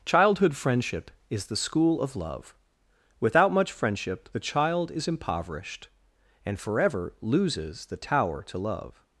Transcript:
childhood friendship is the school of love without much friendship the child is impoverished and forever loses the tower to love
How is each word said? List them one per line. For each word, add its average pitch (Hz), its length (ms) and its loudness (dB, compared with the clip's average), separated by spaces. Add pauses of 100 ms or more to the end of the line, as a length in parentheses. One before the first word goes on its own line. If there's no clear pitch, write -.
childhood 185 500 6
friendship 123 560 -2 (180)
is 104 160 -4
the 110 100 -6
school 160 460 2
of 131 140 -4
love 80 400 -8 (640)
without 165 320 6
much 190 200 2
friendship 98 600 -2
the 117 80 -4
child 165 520 0
is 151 160 -4
impoverished 85 800 -6 (540)
and 101 160 -4
forever 110 640 -2
loses 117 640 -2
the - 120 -8
tower 101 460 0
to - 140 -10
love 95 460 -6 (160)